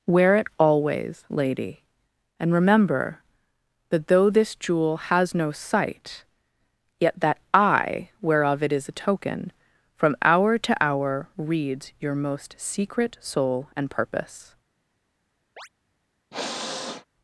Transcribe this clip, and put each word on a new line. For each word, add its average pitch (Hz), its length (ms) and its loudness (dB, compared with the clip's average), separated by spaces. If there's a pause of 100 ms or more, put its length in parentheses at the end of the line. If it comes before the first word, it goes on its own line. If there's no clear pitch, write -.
Wear 185 280 6
it 214 120 0 (100)
always, 147 720 2
lady, 127 540 -4 (560)
and 165 140 0
remember 175 680 2 (720)
that 165 180 -2
though 190 240 6
this 214 240 2
jewel 160 420 -2
has 180 380 0
no 160 160 0
sight, - 760 -4 (760)
yet 165 200 0
that 151 180 0 (160)
Eye, 185 560 2 (100)
whereof 147 440 0
it 143 100 0
is 139 160 -4
a - 40 -16
token, - 600 -6 (420)
from 151 280 2
hour 196 340 4
to 226 240 -2
hour 139 560 -2
reads 151 640 -4
your 143 160 -4
most 143 420 -6
secret - 640 -6
soul 131 540 -2
and 143 160 -6
purpose. - 640 -8 (2750)